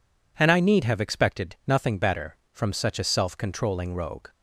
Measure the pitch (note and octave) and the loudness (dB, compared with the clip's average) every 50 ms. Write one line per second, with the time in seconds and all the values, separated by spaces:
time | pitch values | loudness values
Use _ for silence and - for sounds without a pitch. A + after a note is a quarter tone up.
0 | _ _ _ _ _ _ _ - D#3 D#3+ E3+ F3+ F3 G3 G#3+ F#3+ B2+ A#2 A#2 G2 | _ _ _ _ _ _ _ 2 4 4 6 4 4 4 4 4 4 2 0 0
1 | G#2+ - - - - G2+ _ - F#2+ F2 - _ _ - C3+ C3+ - C3+ G#2+ F2+ | -2 -6 0 2 2 2 _ -4 -8 -8 -10 _ _ 0 0 0 0 -2 -2 0
2 | G#2 G2 F2+ E2+ D2+ D2+ - _ _ _ _ - A#2 G2+ F#2 - - A2 - - | 0 0 0 -2 -6 -12 -14 _ _ _ _ -4 -4 -4 -2 -2 -4 -4 -4 -4
3 | G2 - - - F#2+ F2+ - - - G2 F2+ - B2+ G#2+ F#2+ F2+ F2 F2+ F2+ F2 | -4 -2 0 0 -2 -2 -4 -6 -8 -8 -6 -4 -4 -2 -2 -2 -4 -4 -4 -6
4 | E2+ D2+ - - _ - _ _ | -6 -6 -8 -12 _ -20 _ _